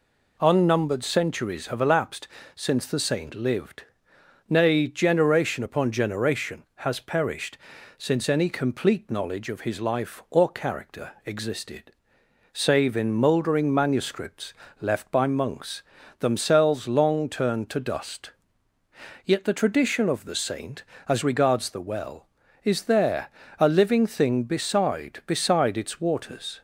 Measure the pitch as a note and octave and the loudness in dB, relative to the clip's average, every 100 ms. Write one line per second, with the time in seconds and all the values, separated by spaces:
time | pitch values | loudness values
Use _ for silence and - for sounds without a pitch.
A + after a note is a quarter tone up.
0 | _ _ _ _ D#3 F#3 F3 E3 D#3 C#3 | _ _ _ _ 4 6 4 4 2 -2
1 | - F3 E3+ - A2 E2+ - A#2 C3+ D#3+ | 0 0 0 -4 -6 -6 -8 -2 2 2
2 | A#2+ - - - - - - B2+ - D3+ | 0 -12 -18 -20 -20 -8 -2 -2 0 -4
3 | - G#2+ D#2 G#2 B2 A2 D#2+ - - _ | -2 -4 -6 -4 -2 -2 -4 -18 -20 _
4 | _ _ _ _ _ D#3+ E3+ D#3 C#3+ - | _ _ _ _ _ 2 4 4 0 0
5 | E3+ E3+ D3+ D#3 D#3+ - - D3 C3 A2+ | 2 4 4 4 2 -4 -4 -2 0 0
6 | A2 G2 C3+ C#3 - E2 _ - C#3 B2+ | 0 0 0 -2 -6 -12 _ -6 -6 -6
7 | - E3 C3+ D#2 - - - - - _ | -4 -4 -2 -6 -12 -14 -20 -20 -20 _
8 | - B2+ C3 D3 F3 - C3 - F#3+ G#3+ | -2 0 2 0 0 0 -4 2 0 0
9 | - G#2+ F2+ F#2+ A2 G#2 A#2+ G2 A2+ A#2+ | -2 -6 -4 -6 -8 -8 -6 -4 -2 -2
10 | G#2+ - - F3 F3 - C#3+ E2 - - | -6 -12 0 2 2 0 -6 -6 -12 -16
11 | - - - G#2+ A2 - - - - _ | -16 -14 -10 -8 -6 -8 -10 -16 -18 _
12 | _ _ _ _ _ - - C#3 C#3 A2+ | _ _ _ _ _ -4 2 4 2 0
13 | A2 A2 C#3 E3 D#3+ D3+ D3+ C#3 C#3+ C3 | 0 2 4 4 2 0 2 2 2 0
14 | - - F2 _ - - - _ G#2 G#2 | -2 -10 -12 _ -18 -18 -20 _ -2 -2
15 | - C3 C3+ C3+ C3 F#2 - - _ - | 0 0 0 0 -2 -6 -12 -14 _ -20
16 | - _ B2+ A#2 - D#3 D#3 C#3 B2 B2 | -20 _ -2 -2 4 6 6 0 0 2
17 | D#3 D#3 D3+ - B2+ A#2 G#2+ C#3+ B2 E2+ | 2 0 -4 -2 -2 -2 -4 -6 -4 -6
18 | - - - _ _ _ _ _ _ - | -8 -16 -18 _ _ _ _ _ _ -20
19 | - - - F#3+ G#3+ G3 G#3+ C#4 C4 - | -20 -12 -2 0 0 0 2 2 0 0
20 | G#3 B2 - E2+ - D2+ D2+ C#3 - - | 0 0 -4 -8 -6 -8 -10 -14 -18 -14
21 | - C3 C#3+ C3 C#3 B2 - G2 F2+ G#2 | -2 0 0 2 2 2 -2 -10 -8 -8
22 | C2+ D#2 _ _ _ _ G#3+ F#3+ - A3+ | -8 -14 _ _ _ _ -2 -2 2 2
23 | D#3 D#2 - - - - D#3 D#3+ G3+ A#3 | 2 0 -6 -18 -20 2 4 6 4 4
24 | A3 - C3+ B2 A#2+ E3 - G3+ F3 E2+ | 2 2 2 2 0 -4 0 0 0 -2
25 | D2 - - E3 - F3 B2+ G#2 - - | -10 -16 -6 -4 2 4 4 0 -6 -4
26 | E3+ D3 - B2+ - - | -2 -2 -6 -12 -12 -12